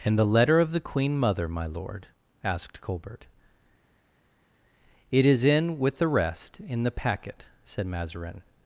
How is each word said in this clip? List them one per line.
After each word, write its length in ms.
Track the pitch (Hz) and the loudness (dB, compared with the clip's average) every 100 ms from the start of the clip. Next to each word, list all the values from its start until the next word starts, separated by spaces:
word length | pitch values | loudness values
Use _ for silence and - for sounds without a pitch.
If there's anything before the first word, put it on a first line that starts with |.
"And 140 | 107 107 | 2 2
the 80 | |
letter 340 | 107 110 127 160 | 4 4 4 4
of 120 | 165 | 2
the 80 | 165 | -2
queen 380 | - 139 139 147 | -4 -2 -2 0
mother, 300 | 120 92 82 | 0 0 -4
my 200 | 82 82 | -4 -6
lord?" 400 | 85 95 98 - _ _ _ | -6 -10 -12 -16 _ _ _
asked 380 | 101 87 - - | -6 -6 -8 -12
Colbert. 460 | - 90 92 113 - _ _ _ _ _ _ _ _ _ _ _ _ _ _ _ _ _ _ | -8 -8 -10 -18 -20 _ _ _ _ _ _ _ _ _ _ _ _ _ _ _ _ _ _
"It 140 | 131 135 | 4 6
is 180 | 127 | 6
in 360 | 139 151 170 156 | 4 4 0 -2
with 180 | 135 - | -2 0
the 100 | 165 | 0
rest, 540 | 131 82 80 - - | 2 0 -4 -14 -16
in 220 | 196 120 | -6 -2
the 80 | 120 | -2
packet," 520 | - 123 101 101 - - _ | -2 -4 -4 -8 -18 -20 _
said 240 | - - 95 | -12 -6 -4
Mazarin. 540 | 90 85 85 85 98 _ _ | -4 -6 -8 -12 -12 _ _